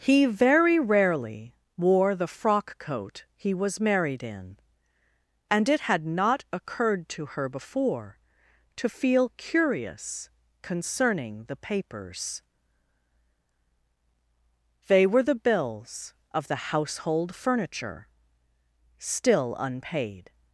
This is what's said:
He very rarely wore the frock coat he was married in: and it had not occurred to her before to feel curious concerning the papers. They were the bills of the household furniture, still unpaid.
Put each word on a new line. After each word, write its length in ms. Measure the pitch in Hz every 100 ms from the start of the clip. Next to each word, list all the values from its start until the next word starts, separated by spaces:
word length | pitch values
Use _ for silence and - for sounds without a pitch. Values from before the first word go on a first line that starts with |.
He 240 | - 277
very 540 | 269 202 247 302 339 339
rarely 720 | 226 208 190 160 113 107 117 _ _ -
wore 380 | 175 190 190
the 180 | 190 175
frock 460 | - 226 208 - -
coat 460 | - 127 98 - -
he 180 | _ 202
was 260 | 185 202 190
married 440 | 214 196 156 131
in: 340 | 117 101 92 98 _ _ _ _ _ _ _ _ _
and 180 | 214 220
it 140 | 294 -
had 140 | 180 156
not 400 | 165 208 254 -
occurred 560 | 185 - - 226 196 160
to 160 | - 147 -
her 140 | 135
before 680 | 131 - 269 262 131 104 - _ _ _ _ _ -
to 100 | 233
feel 460 | - 262 254 254 -
curious 920 | - 330 320 175 104 - - - - _ _ _
concerning 840 | - 175 - - 254 190 117 107 113
the 80 | 139
papers. 880 | - 202 - 107 92 95 - - _ _ _ _ _ _ _ _ _ _ _ _ _ _ _ _ _ _ _ _ _ _ _ _ _
They 180 | 190 190
were 160 | 240
the 140 | 262 254
bills 760 | 247 208 127 107 110 - - _ _
of 160 | - 143
the 240 | 139 -
household 640 | 156 151 - 165 160 175 -
furniture, 720 | 254 247 185 - 113 80 - _ _ _ _ _ _ _ _ _
still 560 | - - 254 190 123 -
unpaid. 760 | 131 127 - 160 110 95 - _ _